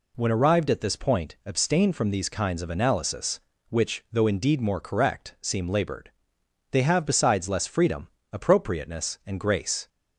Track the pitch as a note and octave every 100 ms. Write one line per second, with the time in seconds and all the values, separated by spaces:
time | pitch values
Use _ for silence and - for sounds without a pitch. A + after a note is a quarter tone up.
0 | _ - A#2 A2+ C#3+ E3+ C#3+ A#2 G2+ -
1 | - G#2+ D2+ - - F2+ - D3+ G3+ -
2 | G#2+ G2 F2+ - G2 E2+ E2+ E2+ B2+ G2
3 | - A#1+ - - _ _ _ A#2 G#2 -
4 | _ A2+ A2 G2+ C3 D3+ G#2+ F#2 - G2
5 | B2+ - - _ - G2 F2 G#2 F2 C#2
6 | - _ _ _ _ _ _ C3+ C3 F3+
7 | D#3 - C3+ G2+ F2+ F#2+ - - E3+ D2
8 | D#2 _ _ G#2+ - F#3+ - E2 C#2+ E2
9 | - - - F#2+ G2+ F#2 - - - _
10 | _